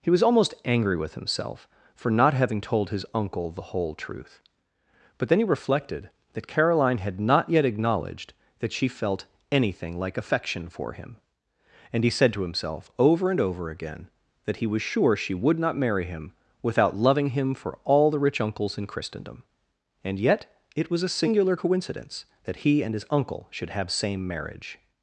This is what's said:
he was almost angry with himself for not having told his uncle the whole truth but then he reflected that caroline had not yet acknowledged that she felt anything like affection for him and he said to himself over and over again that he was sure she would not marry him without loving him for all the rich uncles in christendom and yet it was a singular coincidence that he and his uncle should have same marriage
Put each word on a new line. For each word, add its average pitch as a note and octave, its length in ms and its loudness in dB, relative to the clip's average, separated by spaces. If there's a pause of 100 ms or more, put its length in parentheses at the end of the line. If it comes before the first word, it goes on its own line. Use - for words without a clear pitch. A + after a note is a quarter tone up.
he - 60 2
was F3 140 6
almost A3+ 320 4 (100)
angry A2 320 2
with D#2+ 160 -4
himself - 540 -8 (280)
for - 140 -4
not B2 240 6
having A#2+ 260 2
told G#2 300 0
his G2 240 -4
uncle F#2 380 -2
the F#2 180 -12
whole E2+ 240 -2
truth - 480 -12 (800)
but A#2+ 100 -2
then E3+ 80 8
he A3+ 80 2
reflected C#3 640 -2 (240)
that - 140 -8
caroline D#3 500 2
had F#2+ 220 -6
not C3 320 2
yet D#3+ 140 4
acknowledged G#2+ 680 -2 (280)
that A2+ 120 -4
she - 140 0
felt G2+ 400 -4 (240)
anything F#2 480 0
like F#2 180 -4
affection G2+ 520 -4
for A#1+ 240 -8
him - 240 -14 (760)
and A2+ 100 0
he A#2 60 4
said A#2 240 4
to G#2 80 -4
himself E2 560 -6
over E3+ 320 4
and F#3+ 100 0
over F2+ 300 -2
again D#2+ 400 -10 (360)
that G#2+ 120 -4
he - 80 -2
was G#2+ 160 0
sure C#3+ 340 2
she - 200 -6
would C#3+ 240 0
not E3 180 0
marry G#2+ 280 0
him E2 280 -10 (300)
without A2+ 320 4
loving C3+ 320 2
him C3+ 260 -2
for F2 300 -8
all D3 260 6
the D3 100 0
rich C#3 220 0
uncles G#2+ 380 -2
in G2+ 80 -6
christendom - 560 -10 (600)
and G2 140 -4
yet C3+ 300 2 (280)
it D3+ 140 -2
was E3+ 140 -2
a F3+ 160 -6
singular G3 360 2
coincidence - 720 -4 (200)
that - 180 -8
he D3 200 4
and A2 120 -4
his G#2 160 -6
uncle - 400 -2
should - 200 -10
have F#2+ 200 -4
same G2 380 -4
marriage - 500 -10 (240)